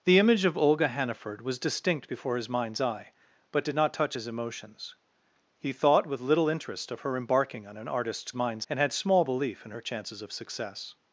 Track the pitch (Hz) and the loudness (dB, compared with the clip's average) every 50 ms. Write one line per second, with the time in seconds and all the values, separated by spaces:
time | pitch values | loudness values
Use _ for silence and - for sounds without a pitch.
0 | _ 180 185 190 208 226 233 202 185 180 156 143 151 143 151 156 160 135 120 139 | _ 8 8 8 8 8 6 6 4 2 2 4 4 4 6 4 2 0 2 -2
1 | 131 120 113 - - 107 104 104 113 127 127 123 - 151 - - - 185 170 139 | -2 -2 -4 -6 -8 -10 -10 -6 -4 -4 -4 -2 -2 -4 -4 0 0 0 -2 -2
2 | - - 127 - - 139 123 123 113 110 123 123 120 113 107 - 135 120 110 101 | -4 -8 -10 -6 -4 -2 -2 -2 -2 -2 -2 -2 -2 -2 -2 -2 -2 -2 -2 -6
3 | 101 - _ _ _ _ _ _ _ _ - 147 143 151 139 151 156 147 - - | -10 -16 _ _ _ _ _ _ _ _ -2 -2 -2 0 2 2 2 2 2 -2
4 | 151 139 - 123 110 117 113 117 117 117 117 - - 107 107 - - - - _ | -2 -2 -2 -8 -8 -6 -6 -6 -6 -6 -8 -10 -14 -16 -18 -18 -18 -18 -18 _
5 | _ _ _ _ _ _ _ _ _ _ _ _ - 139 131 - - 143 147 185 | _ _ _ _ _ _ _ _ _ _ _ _ -6 -6 -2 4 6 6 6 6
6 | - 160 139 123 123 131 151 170 160 151 160 151 - - 98 92 - - 123 - | 4 2 -6 -6 2 2 4 4 4 2 0 -4 -6 -10 -10 -10 -8 -10 -10 -6
7 | - 139 127 127 123 117 127 135 135 - - 120 104 101 104 107 113 147 143 123 | -4 -4 -4 -4 -2 2 2 2 2 0 -6 -14 -12 -12 -12 -12 -8 -4 -4 -2
8 | 117 113 104 - - - - 123 123 120 113 110 - _ 147 127 143 135 - - | -2 -4 -6 -6 -10 -8 -4 -2 -2 -2 -2 -6 -6 _ -2 0 0 -2 -2 -4
9 | - 190 190 185 160 131 127 127 143 123 95 - - 113 107 117 113 - 123 110 | 0 4 4 4 4 2 0 -2 -2 -4 -4 -8 -14 -12 -12 -10 -8 -6 -8 -6
10 | 101 - 110 98 107 98 - - 110 - - - 117 101 98 - - - - _ | -8 -10 -12 -12 -12 -12 -10 -12 -12 -12 -8 -8 -8 -8 -10 -12 -14 -16 -16 _
11 | _ _ | _ _